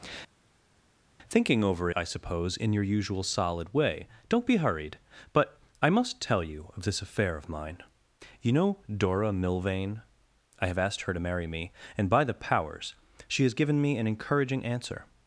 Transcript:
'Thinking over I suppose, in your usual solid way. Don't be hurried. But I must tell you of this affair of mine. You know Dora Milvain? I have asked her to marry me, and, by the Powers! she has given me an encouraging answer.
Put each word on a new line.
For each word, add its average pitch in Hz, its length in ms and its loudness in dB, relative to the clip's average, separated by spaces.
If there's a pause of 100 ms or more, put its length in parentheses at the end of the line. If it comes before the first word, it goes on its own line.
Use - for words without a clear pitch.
(1300)
'Thinking 160 360 4
over 90 320 2
I 87 80 0
suppose, 87 520 -4
in 110 160 0
your 104 120 2
usual 98 380 0
solid 87 500 -2
way. 123 360 0 (200)
Don't 240 180 2
be 247 100 4
hurried. 85 420 -2 (340)
But - 260 2 (240)
I 151 80 6
must 247 300 0
tell 98 220 0
you 78 340 -8
of 92 80 -10
this 101 180 -2
affair 92 340 0
of 73 120 -12
mine. 78 340 -8 (580)
You 117 120 2
know 196 280 2 (140)
Dora 101 380 2
Milvain? 95 720 -2 (580)
I 95 80 0
have 90 100 -2
asked 95 240 -2
her 95 120 -4
to 85 60 -2
marry 87 280 -2
me, 82 260 -8 (240)
and, 98 120 0
by 123 140 4
the 120 100 -2
Powers! - 600 -4 (320)
she - 160 0
has 123 100 4
given 147 280 2
me 143 160 2
an 113 100 0
encouraging 131 560 0
answer. - 440 -6 (200)